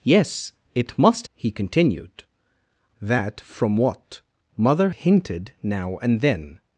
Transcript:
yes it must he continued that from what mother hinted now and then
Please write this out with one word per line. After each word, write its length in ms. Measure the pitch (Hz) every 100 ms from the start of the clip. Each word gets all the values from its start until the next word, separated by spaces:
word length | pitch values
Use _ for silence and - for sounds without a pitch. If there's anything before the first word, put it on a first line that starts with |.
yes 500 | 120 190 170 - - _ _
it 240 | 120 120 -
must 300 | 180 233 -
he 160 | _ 117
continued 720 | 107 98 160 165 78 65 - _ _ _ _ _ _ _ _
that 400 | 104 120 104 -
from 360 | - - 113 104
what 440 | 123 - _ - _ _ _ -
mother 340 | 113 156 190
hinted 640 | - 175 202 - 85 98 _
now 340 | 107 101 92 92
and 220 | 120 113
then 380 | 143 92 73 78 _